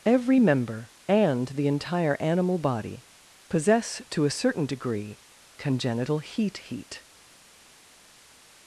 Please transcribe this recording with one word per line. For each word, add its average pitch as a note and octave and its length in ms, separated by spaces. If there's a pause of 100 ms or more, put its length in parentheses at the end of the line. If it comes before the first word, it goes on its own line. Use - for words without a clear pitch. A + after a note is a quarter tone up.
Every B3 340
member A#2+ 560 (160)
and D#3+ 360
the C#3 220
entire D3 540
animal F3+ 360
body A#2+ 460 (460)
possess G#3+ 580
to D#3+ 160
a C#3+ 60
certain F3 360
degree A2 540 (380)
congenital C3 640
heat G3+ 380
heat. - 440 (1600)